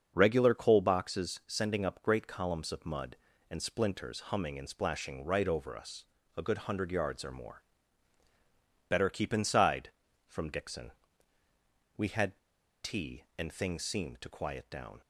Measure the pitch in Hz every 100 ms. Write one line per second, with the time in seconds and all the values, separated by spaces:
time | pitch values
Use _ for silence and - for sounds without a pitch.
0 | _ 87 104 123 123 117 - 107 92 92
1 | - 98 87 - - - 107 104 92 -
2 | - 110 - - 90 82 - - 82 73
3 | 65 - _ _ _ 82 - - 107 92
4 | 64 58 - 90 78 69 - - 92 76
5 | - 67 73 98 92 80 65 57 - -
6 | - _ _ - 92 104 - 98 90 87
7 | 73 67 69 64 57 - _ _ _ _
8 | _ _ _ _ _ _ _ _ _ 90
9 | 95 - 104 107 104 117 92 69 - _
10 | _ _ _ - 80 73 - - 60 _
11 | _ _ _ _ _ _ _ _ _ -
12 | 104 110 98 - _ _ _ _ - 110
13 | 71 64 _ - 82 - 95 82 - 110
14 | 78 60 - - 76 67 - 73 58 50